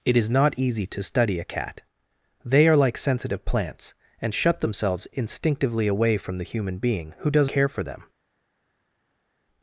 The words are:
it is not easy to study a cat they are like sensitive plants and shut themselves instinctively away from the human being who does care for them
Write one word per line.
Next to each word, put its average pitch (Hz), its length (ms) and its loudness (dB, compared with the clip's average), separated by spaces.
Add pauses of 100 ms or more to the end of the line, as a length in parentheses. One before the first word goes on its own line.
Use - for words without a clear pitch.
it 123 140 2
is 110 120 2
not 139 280 2
easy 117 300 -2
to - 160 -6
study 107 360 0
a 85 60 -8
cat - 360 -8 (640)
they 143 240 6
are 160 80 6
like 135 220 2
sensitive - 480 -2
plants - 480 -2 (280)
and 113 120 -2
shut - 280 0
themselves 104 520 -2
instinctively 120 760 -2
away 107 300 2
from 92 200 -6
the 90 60 -6
human 95 340 -6
being 92 420 -2
who 147 120 -2
does 143 200 2
care 139 220 0
for - 140 -6
them 73 220 -10 (1600)